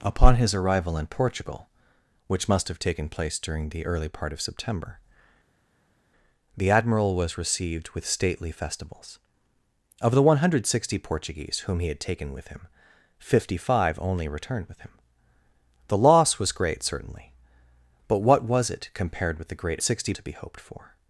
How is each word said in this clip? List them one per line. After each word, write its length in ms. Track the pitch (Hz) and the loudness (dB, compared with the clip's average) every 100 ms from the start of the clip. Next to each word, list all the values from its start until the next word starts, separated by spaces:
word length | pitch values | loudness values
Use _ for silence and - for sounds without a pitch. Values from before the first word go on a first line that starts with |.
Upon 340 | 101 - 127 120 | -2 10 10 10
his 180 | 113 | 2
arrival 420 | 98 92 95 87 80 | 2 2 2 0 -6
in 80 | |
Portugal, 640 | 78 - 127 - - - - _ _ _ _ _ | -6 -2 -2 -2 -12 -14 -16 _ _ _ _ _
which 240 | _ 95 - | _ -4 2
must 200 | 95 - | 0 0
have 100 | 85 | -4
taken 280 | 92 82 80 | -4 -4 -6
place 300 | - 78 - | -6 -6 -6
during 320 | - 80 76 | -6 -6 -6
the 160 | 82 | -6
early 240 | 78 85 78 | -4 -4 -6
part 240 | - 76 | -8 -10
of 80 | 76 | -8
September, 580 | - - - 95 - - _ _ _ _ _ _ _ _ _ _ _ _ _ _ _ - | -10 -8 -8 -8 -8 -16 _ _ _ _ _ _ _ _ _ _ _ _ _ _ _ -2
the 140 | 95 | 4
admiral 440 | 110 113 110 101 | 4 4 2 2
was 220 | 90 85 - | 2 -2 -4
received 540 | 85 - 87 82 - | -6 -4 -4 -6 -8
with 180 | 82 - | -10 -6
stately 460 | - 92 - 82 | -2 -2 -2 -8
festivals. 640 | - 76 - 76 - - - _ _ _ _ _ _ _ _ | -8 -10 -8 -14 -16 -20 -20 _ _ _ _ _ _ _ _
Of 140 | 117 | 2
the 80 | 131 | 6
one 140 | 143 147 | 6 6
hundred 300 | 175 151 104 | 4 2 0
sixty 300 | 120 - 98 | -4 -4 -8
Portuguese 680 | - 78 - 78 73 - - | -4 -6 -6 -12 -10 -8 -4
whom 140 | 87 | -2
he 80 | 85 | -2
had 100 | 73 | -6
taken 340 | - 90 73 | -8 -8 -8
with 160 | 67 - | -10 -14
him, 200 | 69 - _ _ _ _ _ | -18 -18 _ _ _ _ _
fifty 380 | - 120 - 90 | 2 2 2 -6
five 420 | - 120 85 78 | 0 2 2 0
only 280 | 90 92 78 | -4 -2 -4
returned 400 | 76 - 123 85 | -8 -6 -8 -8
with 100 | - | -16
him. 140 | - _ _ _ _ _ _ _ _ _ - | -20 _ _ _ _ _ _ _ _ _ -2
The 100 | 101 | 4
loss 400 | 131 165 156 - | 8 8 6 0
was 140 | 98 | -4
great 320 | - 85 - | -2 -2 -2
certainly, 480 | - 69 - 65 - _ _ _ _ _ _ _ _ | -6 -8 -10 -16 -20 _ _ _ _ _ _ _ _
but 120 | 101 | 2
what 260 | 113 139 | 4 4
was 260 | 117 123 117 | 4 0 0
it 200 | - - | -6 -12
compared 440 | - 87 - 87 80 | -6 -6 -4 -4 -4
with 100 | 85 | -10
the 80 | 85 | -8
great 260 | 85 80 | -6 -4
sixty 300 | - 113 - | -2 -2 -4
to 100 | 95 | -6
be 100 | - | -8
hoped 280 | - - - | -14 -16 -18
for? 360 | - - - _ | -20 -20 -20 _